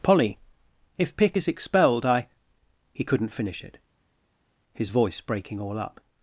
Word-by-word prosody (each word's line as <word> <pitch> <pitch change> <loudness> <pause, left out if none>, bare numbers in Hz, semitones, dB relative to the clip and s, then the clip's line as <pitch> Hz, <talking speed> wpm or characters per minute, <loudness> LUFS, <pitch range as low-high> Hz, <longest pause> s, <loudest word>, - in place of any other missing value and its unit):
"Polly, 170 - +5 0.6
if 175 -3 -1
Pick 205 -2 +4
is 190 -4 0
expelled, 165 - +3
I" 125 -1 +2 0.6
he - - -4
couldn't 110 0 0
finish 100 -5 -6
it, - - -19 0.9
his 110 -4 -5
voice 115 -4 +1
breaking 105 -1 -6
all 100 +1 -6
up. - - -8
115 Hz, 145 wpm, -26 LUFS, 105-165 Hz, 0.9 s, Polly